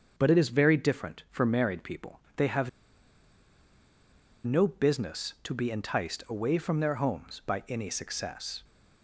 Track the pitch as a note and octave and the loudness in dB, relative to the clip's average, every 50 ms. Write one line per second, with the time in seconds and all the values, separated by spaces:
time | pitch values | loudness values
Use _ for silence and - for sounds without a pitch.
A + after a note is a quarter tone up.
0 | _ _ _ _ C3+ C#3 E3 F3 D3+ A#2+ A#2+ C#3 C#3+ D#3 D#3+ C#3+ - D3 C3 - | _ _ _ _ 4 6 6 6 4 4 4 4 6 6 6 4 2 0 -2 -2
1 | - E2 - - - _ - - B2+ A#2 A#2 B2 B2 G#2+ F#2 E2 - - - - | -8 -12 -12 -14 -20 _ -2 0 2 2 4 2 2 0 -2 -6 -8 -10 -12 -10
2 | - - - - _ _ _ - D3 C#3 - C#3 C3 B2+ _ _ _ _ _ _ | -10 -16 -16 -20 _ _ _ -2 -2 0 0 -2 -4 -4 _ _ _ _ _ _
3 | _ _ _ _ _ _ _ _ _ _ _ _ _ _ _ _ _ _ _ _ | _ _ _ _ _ _ _ _ _ _ _ _ _ _ _ _ _ _ _ _
4 | _ _ _ _ _ _ _ _ - A#2+ B2+ D#3+ G3+ F#3+ - - C#3 D3 C#3+ B2+ | _ _ _ _ _ _ _ _ -4 2 4 4 4 4 2 2 2 2 4 2
5 | G#2 D#2+ - - - - - _ _ - C#3 A#2+ A#2+ A#2+ A2+ G#2+ G2+ - - A#2 | -4 -6 -6 -10 -10 -10 -12 _ _ -8 -4 -2 -2 -2 -2 -4 -6 -2 -2 -2
6 | F2 D#2+ - - - - A#2 G#2 A2 B2+ D#3+ E3+ - - D#3+ D3+ D#3 D3+ D3 - | -2 -2 -8 -10 -8 -8 -6 -4 0 0 0 0 0 -2 -2 0 0 0 0 0
7 | C#3+ C3 G2 D2+ - - - - _ - G2+ G2 - - B2+ A2+ A2 F2+ - - | -2 -2 -2 -4 -10 -16 -18 -12 _ -4 -4 -4 -4 -8 -6 -6 -6 -6 -6 -8
8 | G#2 - - - - E2+ - - - - - - - _ _ _ _ _ _ _ | -8 -8 -8 -8 -8 -8 -10 -10 -12 -12 -12 -12 -16 _ _ _ _ _ _ _